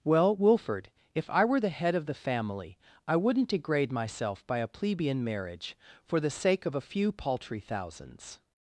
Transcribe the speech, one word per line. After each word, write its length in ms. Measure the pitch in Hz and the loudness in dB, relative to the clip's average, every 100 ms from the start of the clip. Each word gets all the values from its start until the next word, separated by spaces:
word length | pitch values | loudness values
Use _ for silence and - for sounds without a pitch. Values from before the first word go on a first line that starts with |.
Well, 320 | 151 160 185 | 4 6 6
Wilford, 580 | 202 202 226 - 101 - _ _ | 6 6 6 2 -6 -6 _ _
if 140 | 156 - | -6 -2
I 140 | 175 | 2
were 140 | 226 277 | 4 2
the 120 | 208 | 0
head 260 | 151 170 | 0 0
of 100 | 175 | 0
the 80 | 151 | -2
family 640 | 135 - 123 107 98 90 98 _ - - | -6 -2 -2 -2 -6 -10 -16 _ -14 -2
I 100 | 165 | 2
wouldn't 320 | 214 254 254 | 2 2 0
degrade 420 | 185 151 147 139 | -2 0 0 0
myself 540 | 123 113 - 110 98 | -2 -4 -2 -4 -4
by 140 | - 120 | -4 -2
a 80 | 113 | -2
plebeian 560 | - 208 180 147 131 | -2 -2 0 0 0
marriage 540 | 117 107 92 87 - - - - | -2 -4 -6 -10 -14 -16 -20 -20
for 140 | _ 165 | _ 0
the 100 | 147 | 0
sake 360 | - 190 190 | 0 0 2
of 100 | 165 | 0
a 60 | 139 | -4
few 300 | - 196 208 | -4 -2 -2
paltry 480 | - 143 127 - 110 | -2 -4 -4 -4 -10
thousands. 800 | - 104 87 - 62 - - - _ _ | -6 -6 -6 -12 -18 -18 -20 -20 _ _